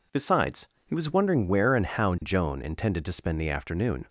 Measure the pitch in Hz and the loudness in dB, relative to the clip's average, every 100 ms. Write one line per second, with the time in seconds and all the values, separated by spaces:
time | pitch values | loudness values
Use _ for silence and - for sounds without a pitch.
0 | _ 139 - 175 - - - _ _ 156 | _ -2 2 4 2 -2 -10 _ _ -4
1 | 156 185 202 156 90 98 113 131 90 - | 0 0 2 2 2 4 4 2 0 0
2 | 104 87 - 92 80 69 67 80 110 82 | 0 0 0 0 0 -2 -6 -2 -2 -2
3 | 78 - 90 80 78 73 - 82 117 65 | -4 -4 -2 -2 -2 -4 -4 -2 -2 -4
4 | - | -6